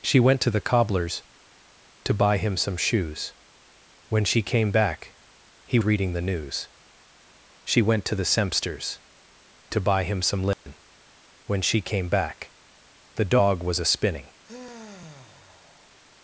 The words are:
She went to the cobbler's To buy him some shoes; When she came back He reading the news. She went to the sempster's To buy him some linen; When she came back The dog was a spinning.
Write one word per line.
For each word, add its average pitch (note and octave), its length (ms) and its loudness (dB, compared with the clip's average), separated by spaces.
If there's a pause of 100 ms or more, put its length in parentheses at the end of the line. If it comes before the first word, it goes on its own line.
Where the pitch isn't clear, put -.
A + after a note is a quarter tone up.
She - 160 4
went C3 220 4
to A#2 100 0
the G2+ 100 0
cobbler's G#2 600 0 (800)
To - 80 0
buy G#2 240 4
him G2 200 0
some F#2+ 200 -2
shoes; - 560 -2 (760)
When G#2+ 160 2
she A#2 160 2
came A2 300 0
back G2+ 420 0 (500)
He - 200 2
reading G2 300 0
the F2 100 -2
news. E2+ 460 -6 (960)
She - 180 2
went G#2+ 240 2
to - 80 -2
the F#2+ 100 -2
sempster's - 760 -2 (720)
To G#2 100 0
buy F#2+ 220 2
him F#2 200 -2
some F#2+ 200 -2
linen; - 340 -2 (680)
When G2 160 -2
she G#2+ 200 0
came F#2 280 -4
back F2 440 -2 (640)
The A2 100 0
dog G2 380 2
was F2 160 -2
a E2+ 60 -4
spinning. D#2+ 460 -2 (1900)